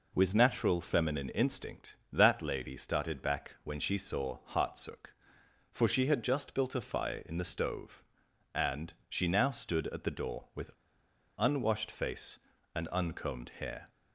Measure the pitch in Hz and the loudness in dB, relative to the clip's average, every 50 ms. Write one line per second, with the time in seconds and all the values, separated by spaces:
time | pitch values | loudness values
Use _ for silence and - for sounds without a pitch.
0 | _ _ - 92 95 90 95 110 120 127 - - - 101 90 87 - - - 87 | _ _ 4 4 4 6 8 6 6 6 4 2 2 2 2 2 0 2 2 2
1 | 82 80 76 73 69 - - 98 120 139 - - - 53 - - - - - _ | 4 2 0 -2 -4 -4 0 0 2 2 2 0 -2 -6 -8 -10 -14 -16 -16 _
2 | _ _ - 80 101 117 113 - 82 76 69 65 65 73 67 - - - 85 76 | _ _ 4 6 6 6 6 2 -2 -2 -2 -2 -4 -6 -6 -8 -4 0 0 0
3 | 73 82 78 65 65 73 71 71 - - - - _ 76 73 73 - - 98 98 | 0 -2 -4 -2 -2 -2 -2 -2 -4 -14 -20 -10 _ -6 -4 -4 -2 0 0 0
4 | - - 80 71 67 65 64 - - - - 85 71 - - - - - - _ | 0 -2 0 -2 -2 -2 -4 -8 -12 -2 0 0 0 0 -2 -8 -8 -8 -8 _
5 | - - _ _ _ - - - - _ _ _ _ _ _ - 120 107 - 131 | -18 -20 _ _ _ -20 -20 -20 -20 _ _ _ _ _ _ 2 2 2 4 2
6 | 131 139 151 120 - 123 127 147 - - _ 139 131 127 - 127 110 - - 120 | 4 2 2 0 2 0 0 0 -2 -2 _ 0 0 0 -2 -6 -4 -2 -4 -2
7 | 55 - 57 53 - - 82 87 90 - - - 85 65 55 53 50 - - - | -2 -2 -4 -6 -6 -4 -4 -2 0 0 0 0 0 -2 -2 -6 -8 -12 -18 -20
8 | _ _ _ _ _ _ _ _ _ _ - 76 78 71 67 71 82 85 - _ | _ _ _ _ _ _ _ _ _ _ -2 0 0 0 0 -2 -6 -8 -8 _
9 | _ _ - - 92 85 87 101 120 139 127 - - - 85 80 76 - 78 82 | _ _ -2 0 2 4 4 4 4 2 0 -4 -4 0 0 0 0 0 -6 -2
10 | - - 73 76 71 64 60 57 - _ _ 71 76 - - _ _ _ _ _ | -4 -4 -4 -2 -4 -4 -4 -6 -10 _ _ -8 -8 -8 -12 _ _ _ _ _
11 | _ _ _ _ _ _ _ - 104 131 147 139 117 110 107 - - - - - | _ _ _ _ _ _ _ 0 0 2 2 2 2 2 0 0 -2 -10 -6 -4
12 | - 65 64 - - - - - _ _ _ _ _ _ _ - 82 - - 92 | -4 -4 -2 -4 -4 -6 -6 -8 _ _ _ _ _ _ _ -6 -4 -2 0 0
13 | 90 82 80 - - 73 65 62 60 - - - 71 60 57 - - - _ _ | 0 0 -2 -4 -4 -4 -4 -4 -8 -12 -10 -8 -8 -8 -8 -10 -14 -18 _ _
14 | _ _ | _ _